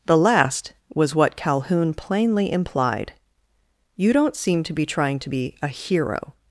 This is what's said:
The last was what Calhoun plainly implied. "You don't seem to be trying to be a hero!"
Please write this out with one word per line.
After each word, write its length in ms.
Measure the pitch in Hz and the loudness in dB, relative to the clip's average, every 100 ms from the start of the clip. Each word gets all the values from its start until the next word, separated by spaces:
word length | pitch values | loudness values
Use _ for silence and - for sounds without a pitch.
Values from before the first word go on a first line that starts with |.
The 120 | - 165 | 4 4
last 560 | 190 226 135 - - _ _ | 6 4 2 0 -12 _ _
was 260 | 151 151 | -2 0
what 200 | 156 151 | 2 0
Calhoun 580 | - 165 139 135 175 165 | 0 -2 -2 0 0 0
plainly 580 | 156 - 196 226 208 196 | -4 -4 -2 0 0 0
implied. 640 | 180 175 139 127 101 - _ _ _ _ _ _ _ _ | -2 -2 -2 -2 -2 -8 _ _ _ _ _ _ _ _
"You 160 | - 202 | 0 2
don't 240 | 277 294 | 4 2
seem 280 | - - 170 | -2 0 0
to 100 | 160 | -2
be 120 | 160 151 | -4 -4
trying 320 | - 143 139 | -2 -2 -2
to 100 | 135 | -6
be 300 | 131 127 _ | -6 -6 _
a 60 | 147 | -8
hero!" 720 | - - 180 131 - - _ _ | -8 -2 -2 -2 -6 -10 _ _